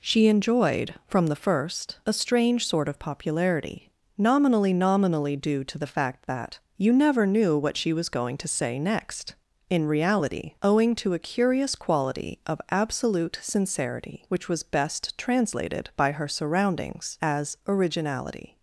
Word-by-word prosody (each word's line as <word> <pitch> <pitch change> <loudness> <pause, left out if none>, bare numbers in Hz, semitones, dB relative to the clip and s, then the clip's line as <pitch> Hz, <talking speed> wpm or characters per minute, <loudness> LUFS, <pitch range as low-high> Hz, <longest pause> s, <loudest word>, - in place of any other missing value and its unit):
She 220 -1 +6
enjoyed 215 -3 +3
from 185 -4 +2
the 150 - 0
first 170 0 -2
a 215 - +2
strange 240 +1 +2
sort 155 -7 0
of 145 - -7
popularity, 160 +2 -3 0.3
nominally 225 -3 +4
nominally 180 -6 +2
due 140 -1 -3
to - - -9
the 145 - -5
fact 130 -2 -4
that 130 -3 -7 0.2
"you 205 +3 +3
never 260 -5 +5
knew 195 -5 +3
what 150 0 -1
she 165 - 0
was 165 +1 -2
going 120 0 -3
to 165 - -7
say 125 -4 -1
next"; 200 +9 -4 0.3
in 170 -4 +2
reality 160 +7 0
owing 220 +3 +5
to 200 -4 -2
a 170 - -2
curious 255 +8 +1
quality 140 -6 -2
of 160 -1 -3
absolute 190 -3 0
sincerity 190 - -3
which 180 -1 -4
was 170 -3 -1
best 140 +3 -2
translated 245 -3 -2
by 140 -1 +2
her 150 0 -5
surroundings 170 +3 -2
as 145 -2 -2
"originality." 170 -8 -2
175 Hz, 150 wpm, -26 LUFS, 150-215 Hz, 0.3 s, She